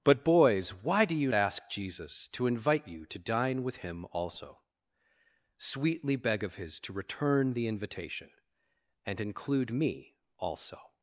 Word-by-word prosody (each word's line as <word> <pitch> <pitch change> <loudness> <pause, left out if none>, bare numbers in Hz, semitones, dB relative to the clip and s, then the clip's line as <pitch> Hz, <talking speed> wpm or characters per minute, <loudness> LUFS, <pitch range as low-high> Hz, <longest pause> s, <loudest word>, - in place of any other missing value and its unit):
"But, 140 -2 +7
boys, 105 - +7
why 175 - +4
do 165 - -2
you 140 -4 +2
ask 100 -1 +2
Jesus 95 -4 -4
to 125 - -1
invite 125 +5 +2
you 80 -2 -12
to 100 - -8
dine 125 +7 0
with 130 0 -4
Him 85 -5 -9
also? 85 0 -5 1.0
Sweetly 140 0 0
beg 115 -5 0
of 95 -3 -5
His 80 -4 -5
to - - -6
return 135 +6 +1
the 120 -1 -1
invitation; 105 -2 -6 0.7
and 100 +1 -4
include 125 +4 -1
me 140 +4 -2 0.2
also." - - -6
120 Hz, 145 wpm, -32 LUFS, 100-140 Hz, 1.0 s, But